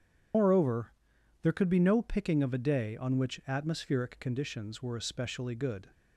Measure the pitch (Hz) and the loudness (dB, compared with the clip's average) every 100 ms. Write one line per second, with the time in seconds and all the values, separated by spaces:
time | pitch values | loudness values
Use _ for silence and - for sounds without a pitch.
0 | _ _ _ 220 196 190 139 117 113 _ | _ _ _ 2 6 6 4 0 -6 _
1 | _ _ _ _ 165 - 190 185 180 226 | _ _ _ _ -2 2 2 6 6 4
2 | - 208 190 151 135 127 143 139 107 113 | 2 -2 2 2 2 0 0 0 -2 -4
3 | 127 131 131 - - 135 156 160 - 135 | -2 0 -2 -6 -6 -4 -4 -6 -2 -2
4 | 123 - 131 123 147 120 104 110 123 117 | -2 -8 -6 -4 -6 -8 -10 -8 -8 -8
5 | - - 123 - 123 117 135 101 - _ | -8 -8 -8 -6 -8 -4 -6 -6 -14 _
6 | _ | _